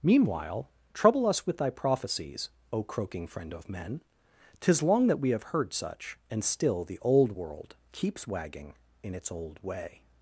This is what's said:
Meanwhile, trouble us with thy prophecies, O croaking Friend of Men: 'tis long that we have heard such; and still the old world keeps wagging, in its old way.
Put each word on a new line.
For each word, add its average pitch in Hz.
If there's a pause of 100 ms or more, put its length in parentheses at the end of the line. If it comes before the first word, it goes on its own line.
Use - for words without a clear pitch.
Meanwhile, 123 (240)
trouble 240
us -
with 165
thy 139
prophecies, - (240)
O 110
croaking 95
Friend 82
of 82
Men: 95 (580)
'tis 170
long 214
that 165
we 135
have 113
heard 143
such; - (120)
and 110
still 95
the 87
old 127
world 87 (160)
keeps -
wagging, 73 (280)
in 98
its -
old 82
way. 90 (200)